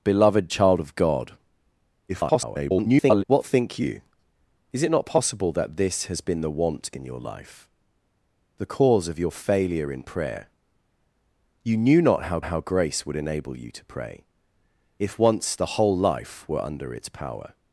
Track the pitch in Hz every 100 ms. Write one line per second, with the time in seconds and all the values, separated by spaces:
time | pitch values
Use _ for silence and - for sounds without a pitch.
0 | - 101 107 104 85 - 98 90 73 -
1 | 85 71 58 - _ _ _ _ _ _
2 | - 92 71 151 58 53 71 95 107 135
3 | 139 104 - 139 - 131 120 - 117 -
4 | _ _ _ _ _ _ _ 127 156 165
5 | - 131 - 104 92 82 - 78 95 -
6 | - 87 - 82 78 76 85 76 - -
7 | 65 62 58 52 - - _ _ _ _
8 | _ _ _ _ _ _ 104 - 135 110
9 | 85 80 85 - - 98 92 82 71 65
10 | - 90 71 53 - _ _ _ _ _
11 | _ _ _ _ _ _ 117 110 120 165
12 | 156 87 87 85 80 82 - 92 82 -
13 | 76 73 76 78 69 64 58 - _ -
14 | 57 50 _ _ _ _ _ _ _ _
15 | 98 - 113 110 - - 90 - 107 90
16 | 95 65 - - - 76 52 73 67 58
17 | - - 71 55 50 _ _